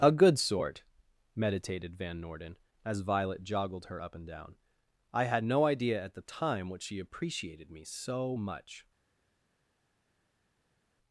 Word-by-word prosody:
"A 145 - +12
good 155 -2 +9
sort!" - - +1 0.5
meditated 95 -5 -2
Van 85 -3 -6
Norden, 85 +1 -11 0.3
as 110 -3 -2
Violet 95 -1 0
joggled 95 -3 -3
her - - -9
up - - -10
and 85 0 -13
down; 80 -2 -13 0.6
"I 120 - +3
had 115 -2 +2
no 135 +6 +5
idea 120 -7 +2
at 95 +1 -9
the - - -12
time 100 - -2
what 95 -1 -9
she 100 -2 -6
appreciated 90 - -6
me 80 0 -16
so 130 +7 -3
much." 100 -5 -7
100 Hz, 140 wpm, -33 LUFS, 90-120 Hz, 0.6 s, A